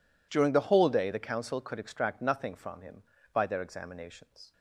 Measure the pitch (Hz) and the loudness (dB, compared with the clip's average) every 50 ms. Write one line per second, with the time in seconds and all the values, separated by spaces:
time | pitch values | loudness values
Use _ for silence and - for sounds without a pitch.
0 | _ _ _ _ _ _ - 151 143 147 135 143 139 - 202 196 180 147 120 113 | _ _ _ _ _ _ 0 2 2 4 4 2 4 6 6 6 6 6 4 2
1 | 92 98 98 107 - - 117 117 120 - 135 127 - - 123 110 104 - - - | 0 0 -4 -6 -6 -4 -4 -4 -4 -4 -6 -6 -6 -8 -10 -10 -10 -14 -4 -4
2 | 123 107 101 - 123 131 139 - - 110 90 - - 92 85 87 92 90 - 101 | -4 -4 -2 -2 -2 -2 -2 -2 -4 -10 -12 -10 -14 -14 -14 -12 -16 -18 -18 -20
3 | _ _ _ _ _ _ _ 113 104 92 101 92 92 87 - 92 87 87 90 85 | _ _ _ _ _ _ _ 0 0 0 -2 -4 -4 -8 -10 -14 -12 -12 -12 -14
4 | 85 85 - - - _ _ - - - _ _ | -14 -16 -16 -20 -20 _ _ -20 -20 -20 _ _